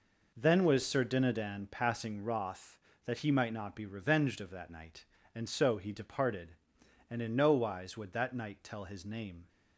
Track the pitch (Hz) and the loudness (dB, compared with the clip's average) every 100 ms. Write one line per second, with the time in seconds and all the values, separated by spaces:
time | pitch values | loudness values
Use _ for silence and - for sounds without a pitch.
0 | _ _ _ - 135 180 180 135 - 139 | _ _ _ 0 4 6 6 4 4 0
1 | 117 131 127 110 104 101 101 - 120 113 | 2 2 2 2 -4 -6 -8 0 0 0
2 | 110 104 104 113 92 95 - - _ _ | -6 -6 -4 -2 -4 -8 -16 -20 _ _
3 | - 120 147 139 117 113 104 - 104 98 | -6 -2 2 4 2 -2 -8 -8 -10 -6
4 | 95 156 143 110 95 92 80 82 80 - | 2 4 4 -2 -10 -10 -12 -14 -16 -18
5 | - _ _ 117 110 - 143 107 98 104 | -20 _ _ -10 -6 2 2 2 -4 -8
6 | 101 - 131 98 85 - _ _ _ _ | -10 -2 -2 -2 -12 -20 _ _ _ _
7 | _ 120 117 120 151 143 110 92 92 - | _ -6 -2 4 6 6 2 -2 -8 -10
8 | 101 113 127 127 110 101 - 107 90 98 | -6 -2 -2 -2 -8 -10 -12 -12 -10 -12
9 | 101 113 104 87 87 _ _ | -8 -8 -8 -12 -18 _ _